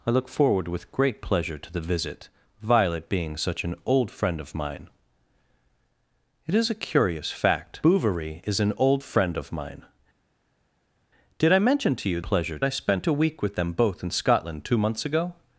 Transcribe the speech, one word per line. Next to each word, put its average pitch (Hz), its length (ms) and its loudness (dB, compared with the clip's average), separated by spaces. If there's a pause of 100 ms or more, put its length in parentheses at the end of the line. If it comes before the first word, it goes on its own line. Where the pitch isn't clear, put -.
"I 120 60 2
look 127 160 2
forward 104 400 2
with 87 240 -6
great 131 300 0
pleasure 85 380 -2
to - 140 -16
the 87 80 -2
visit, 82 480 -4 (320)
Violet 101 460 2
being 80 300 -2
such - 260 -4
an 85 120 -2 (100)
old 127 240 2
friend 87 300 -2
of 73 160 -12
mine." 76 340 -6 (1600)
"It 165 80 0
is 226 160 2
a 208 100 -4
curious 90 480 0
fact," - 540 0
Bouverie 95 640 2
is 104 140 -2
an 107 180 2
old 135 260 2
friend 87 340 0
of 76 160 -6
mine. 76 320 -8 (1500)
Did 160 120 4
I 185 60 6
mention 208 400 2
to 101 140 -2
you 85 100 0
pleasure 82 420 -2
I 135 60 0
spent - 360 -2
a 160 60 2
week 156 300 0
with 101 120 -2
them 87 180 -2
both 98 300 0
in 90 60 -4
Scotland 82 560 -2
two 117 140 0
months 107 260 -2
ago? 160 300 -4 (240)